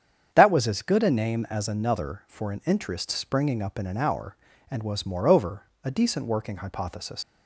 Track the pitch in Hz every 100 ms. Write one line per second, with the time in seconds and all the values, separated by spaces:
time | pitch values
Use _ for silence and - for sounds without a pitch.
0 | _ _ _ - 202 165 113 101 - 208
1 | 214 120 113 117 113 107 104 104 113 101
2 | 71 101 _ - 104 101 - - - 87
3 | - - - 135 147 120 98 - 95 101
4 | 143 76 107 - _ _ _ 120 107 104
5 | 98 90 120 180 90 98 _ _ 131 135
6 | 233 - 113 110 - 95 98 - 90 -
7 | - - - _